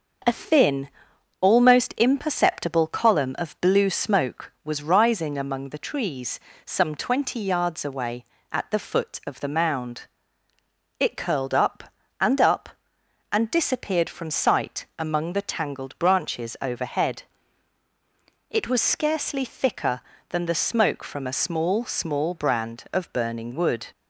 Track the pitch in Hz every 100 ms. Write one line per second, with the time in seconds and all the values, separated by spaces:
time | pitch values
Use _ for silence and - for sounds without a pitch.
0 | _ _ - - - 311 175 139 135 _
1 | _ _ _ _ 190 233 247 247 - -
2 | 247 269 311 - 196 - 170 165 160 -
3 | 233 180 131 - 165 - 180 196 196 -
4 | - 196 131 - - _ 151 147 147 185
5 | 233 214 156 143 139 135 139 143 - 285
6 | 214 131 123 - - - - - 170 151
7 | - 247 269 233 196 180 175 160 143 135
8 | 120 123 _ _ _ - - 214 - 147
9 | - - - 131 139 151 165 139 123 120
10 | - _ _ _ _ _ _ _ _ _
11 | 277 - - 143 131 131 202 _ - _
12 | _ _ 208 269 165 - - _ _ _
13 | _ _ _ 214 226 - - 254 - 180
14 | 165 - 160 - - 156 120 - - -
15 | 156 156 165 185 - - 147 135 135 -
16 | 175 190 156 - 117 - 131 123 123 -
17 | 151 120 - _ _ _ _ _ _ _
18 | _ _ _ _ _ 226 220 247 - -
19 | 302 311 - 277 262 - 233 - 135 123
20 | _ - _ 175 170 165 - 233 180 -
21 | - 143 131 135 - 165 170 208 240 -
22 | 165 147 160 175 147 117 113 117 - 139
23 | - 127 117 117 117 131 170 117 - _